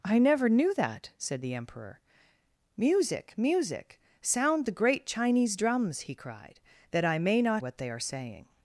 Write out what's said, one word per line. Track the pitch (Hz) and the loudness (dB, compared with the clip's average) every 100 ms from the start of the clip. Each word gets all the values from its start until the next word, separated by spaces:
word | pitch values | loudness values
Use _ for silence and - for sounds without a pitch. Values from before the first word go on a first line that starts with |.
I | 190 226 | 2 4
never | 254 294 247 | 6 4 4
knew | 226 349 | 4 4
that," | 403 131 110 - _ | 2 -2 -4 -16 _
said | - 135 | -6 -6
the | 127 | -4
emperor." | 123 120 120 104 - _ _ _ _ _ _ _ - | -6 -8 -14 -16 -18 _ _ _ _ _ _ _ -2
Music, | 247 392 294 156 - - | 2 2 0 -4 -8 -2
music, | 254 359 233 135 - - _ _ | 0 0 -2 -6 -10 -20 _ _
sound | - 240 285 320 | -2 0 2 2
the | 240 | -2
great | 185 233 277 | 2 2 2
Chinese | - 226 240 247 240 | -4 -2 2 2 2
drums!" | 196 220 254 214 139 | 0 0 0 -2 -4
he | - | -10
cried," | 131 127 110 73 - _ - _ | -12 -12 -14 -18 -20 _ -20 _
that | 170 | 0
I | 165 160 | 2 2
may | 180 226 | 2 2
not | 233 220 | 2 0
what | 127 - | -4 -6
they | 127 | -6
are | 117 | -4
saying." | - 135 123 95 - _ | -6 -6 -8 -12 -18 _